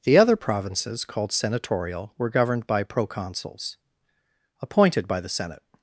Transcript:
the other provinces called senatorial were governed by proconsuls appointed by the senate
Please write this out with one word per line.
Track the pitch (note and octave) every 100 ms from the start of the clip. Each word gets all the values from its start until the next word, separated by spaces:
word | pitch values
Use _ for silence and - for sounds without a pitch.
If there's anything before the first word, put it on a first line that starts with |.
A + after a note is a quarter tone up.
the | - D#3
other | A3+
provinces | A3+ - G2+ G2 F#2 A2 A#2
called | - - G#2
senatorial | - A2 A#2 - F#2+ F2 F2 G#2 -
were | A#2+
governed | B2 A#2+ A#2+
by | - G#2
proconsuls | G2+ - G#2+ - F#2 F2+ - - - - _ _ _ _ _ _ _ _
appointed | - - G3 C3+ F#2
by | F#2
the | F2+
senate | - E2+ - _ _